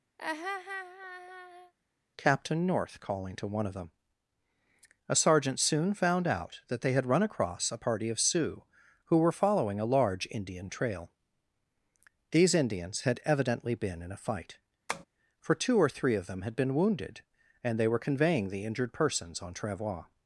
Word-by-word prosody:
Captain 155 +4 +2
North 180 -1 -1
calling 95 -2 -6
to 105 - -7
one 105 +1 -3
of 95 - -9
them 90 -4 -11 1.2
a - - 0
sergeant 145 -5 +5
soon 160 +6 +3
found 180 -3 +2
out 160 - -3
that 125 - -5
they 130 - +1
had 135 -1 +2
run 125 +10 +4
across 95 - 0
a 115 - -7
party 115 -2 -2
of 115 -1 -4
Sioux - - +3 0.4
who 165 - +5
were 170 +1 +5
following 170 - +1
a 110 - -1
large 115 -7 +2
Indian 95 -3 -9
trail. 90 -5 -5 1.2
These 180 +3 +7
Indians 105 - 0
had 125 -3 0
evidently 125 -5 +1
been 95 -7 -6
in 85 +3 -11
a - - -12
fight, - - -7 0.8
for 160 - +1
two 250 +5 +2
or - - +6
three 130 -6 +1
of 100 -4 -2
them 95 0 -9
had 115 +4 -8
been 135 0 +1
wounded 195 +6 0 0.4
and 120 -2 -1
they 110 -1 +4
were 115 0 +2
conveying 145 - +2
the 100 +1 -7
injured 120 +2 -4
persons 120 - -1
on 90 - -11
travois. 105 -3 -6
120 Hz, 160 wpm, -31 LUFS, 100-155 Hz, 1.2 s, These